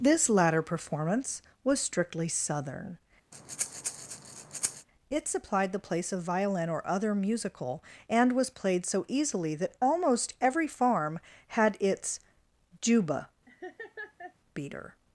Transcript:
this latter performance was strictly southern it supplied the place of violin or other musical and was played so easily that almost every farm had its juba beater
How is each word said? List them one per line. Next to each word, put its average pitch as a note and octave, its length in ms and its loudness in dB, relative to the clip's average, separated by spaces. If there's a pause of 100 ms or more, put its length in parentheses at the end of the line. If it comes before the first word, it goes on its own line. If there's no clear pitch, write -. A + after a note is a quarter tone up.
this D4 300 6
latter E3 320 6
performance E3+ 800 -4 (200)
was C4+ 160 4
strictly E3+ 480 -2
southern D3 720 -4 (2250)
it D4+ 160 -4
supplied G3 440 -2
the G3 140 -6
place - 260 -2
of F#3 120 -4
violin F#3 440 0
or E3 180 -4
other G3+ 280 0
musical F#3+ 720 -2 (260)
and A#3+ 220 6
was B3+ 180 2
played F3+ 380 0
so F#3+ 200 -2
easily G3+ 460 0
that D#3 260 -4
almost C#4+ 600 2
every D4 280 2
farm E3+ 500 0 (300)
had G#3+ 320 2
its - 400 -2 (600)
juba G3 500 2 (1300)
beater - 400 -10 (180)